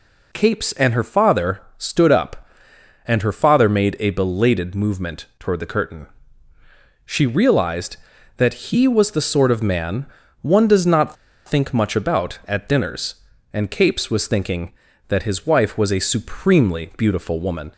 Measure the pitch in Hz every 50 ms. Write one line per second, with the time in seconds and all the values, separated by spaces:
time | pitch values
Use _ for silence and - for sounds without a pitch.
0 | _ _ _ _ _ _ _ - 202 226 220 214 - - - - 135 127 117 120
1 | 110 - - 196 220 214 151 101 85 90 95 - - - _ - - - - -
2 | 170 156 135 92 73 - - - - _ _ _ _ _ - - - _ _ _
3 | _ - 117 107 98 110 98 - - 151 147 139 117 101 104 101 101 101 95 -
4 | 107 104 90 95 95 92 90 95 113 127 120 92 87 87 92 98 104 107 101 92
5 | 95 85 80 - - _ _ _ - - 90 82 85 - - 107 - - - 78
6 | 71 - - - - - - - - - - _ - - _ _ _ _ _ _
7 | _ - - - 151 123 113 160 233 277 202 123 90 85 85 87 87 - - -
8 | - _ _ _ - _ _ - 127 120 - - - - - 233 262 262 240 214
9 | 208 208 - 156 - - - 143 135 127 120 107 110 101 92 85 82 85 92 123
10 | 139 - - _ _ _ _ _ - 135 175 214 226 208 208 190 170 175 170 156
11 | 147 - - _ _ _ _ _ _ - - 143 139 - - 120 107 - - 110
12 | 101 - 165 104 90 87 - - - - 101 101 - - 143 139 98 78 64 -
13 | - - - _ _ _ _ _ _ _ - 107 104 98 - - 196 170 - -
14 | - - 117 104 - - 117 101 92 - 92 87 85 87 _ _ _ _ _ _
15 | _ - 101 95 85 107 95 - - 160 160 135 110 101 - - 107 95 101 92
16 | - - - 110 - - - - - 190 190 165 120 95 82 82 80 78 - -
17 | 113 107 92 85 - - 82 80 85 90 85 80 76 80 _